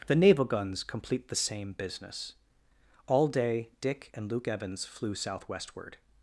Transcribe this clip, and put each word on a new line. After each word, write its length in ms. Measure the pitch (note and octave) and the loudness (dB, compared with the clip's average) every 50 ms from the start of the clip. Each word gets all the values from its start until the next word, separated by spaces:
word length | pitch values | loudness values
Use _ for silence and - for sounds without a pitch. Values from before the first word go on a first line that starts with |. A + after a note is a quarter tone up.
| - | 0
The 80 | - C#3 | 2 4
naval 300 | D#3+ F3+ G3+ F3+ C#3+ C3 | 8 10 10 8 8 6
guns 380 | A2+ A#2+ G#2 G2+ G2 F#2+ - - | 2 2 0 0 -2 -4 -6 -8
complete 440 | - - A2 - - B2+ B2 - | -6 -8 -8 -2 -2 -2 -2 -2
the 80 | - - | -4 -4
same 380 | - - - A2 G#2 G2+ G2 F#2 | -2 -2 -2 -4 -6 -8 -8 -6
business. 600 | - G2 F2+ - - G2 G2 - - - - - _ _ _ _ _ _ _ _ _ _ _ _ - _ | -6 -6 -6 -6 -10 -12 -12 -10 -10 -10 -10 -12 _ _ _ _ _ _ _ _ _ _ _ _ -20 _
All 200 | - C3 C3+ D#3 | 2 4 4 4
day 440 | D3+ C3 C3+ A#2+ A#2+ A#2 A#2 A2+ A#2 _ _ | 4 2 2 2 2 0 -2 -4 -6 _ _
Dick 300 | - C3+ C#3 - - - - | -4 -4 -4 -4 -10 -16 -10
and 160 | - G#2+ G2+ | -8 -6 -4
Luke 160 | A#2 A#2+ A#2 | -4 -2 -2
Evans 380 | A#2+ A2 G2+ G2+ F#2 F#2+ F#2+ - | -2 -4 -4 -6 -8 -6 -8 -10
flew 300 | - - - A#2+ G#2+ G2+ | -12 -8 -6 -4 -4 -4
southwestward. 840 | - - G#2 F#2+ F#2 - - G2 F2+ - - - F#2 F2 - - _ _ _ _ _ | -4 -6 -6 -6 -8 -8 -8 -8 -8 -8 -12 -12 -14 -14 -14 -16 _ _ _ _ _